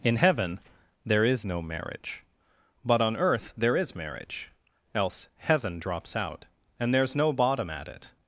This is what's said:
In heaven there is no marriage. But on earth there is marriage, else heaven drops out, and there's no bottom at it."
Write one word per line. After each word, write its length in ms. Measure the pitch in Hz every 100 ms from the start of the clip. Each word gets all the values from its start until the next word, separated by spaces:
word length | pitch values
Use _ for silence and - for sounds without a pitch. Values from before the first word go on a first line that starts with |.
In 120 | 117
heaven 480 | 117 180 139 90 87 - _ _ _
there 200 | - 107
is 200 | 113 131
no 160 | 95 87
marriage. 640 | 82 80 - - - - _ _ _ _ _ _
But 160 | 117 117
on 160 | 110 110
earth 360 | 180 120 - -
there 200 | 117 147
is 180 | 180
marriage, 560 | 90 78 67 - - - _ _ _ _
else 340 | 110 95 - - _
heaven 420 | - 156 104 85
drops 360 | 95 85 -
out, 320 | 113 92 73 - _ _ _
and 160 | 120
there's 200 | 131 131
no 180 | 147 156
bottom 360 | 127 123 135 90
at 200 | 80 -
it." 240 | - - _